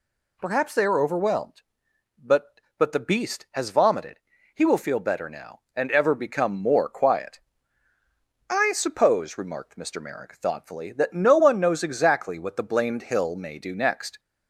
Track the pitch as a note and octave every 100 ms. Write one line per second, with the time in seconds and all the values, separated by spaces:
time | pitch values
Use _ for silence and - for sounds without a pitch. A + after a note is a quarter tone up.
0 | _ _ _ _ F3+ A3+ D4 - G3+ E3+
1 | D3 F3 G#3 D#3 - _ _ _ _ _
2 | _ _ B2 C#3+ - _ _ _ D3+ D3
3 | B2 G#3+ A#3 - - C3+ B2 G#2 G3+ C#3
4 | - - _ _ _ - D#4+ - - B2
5 | F#2 F2 E2 D2 A#1 - _ - C3 C#3+
6 | D3+ B2+ A#2+ - A#2 G2 G#2 C#3 D#2 -
7 | C3+ F#2 C2 - _ _ _ _ _ _
8 | _ _ _ _ _ F#4 G#4+ - E4 -
9 | G3+ G2+ D#2 - F#2 D2 - - D#2+ F2
10 | D2 C#2 C#2+ - F#2 D2+ - E2 E2+ B2
11 | - F3 G#3 D#4 D4+ A3 F3 D#3+ E3 A#2+
12 | D#3+ C#3+ - E2+ F#2 - G#2+ A2+ A#2 A#2
13 | - A#2 E2+ F2+ E2+ D2+ F#2 F#2 B2+ -
14 | - - _ _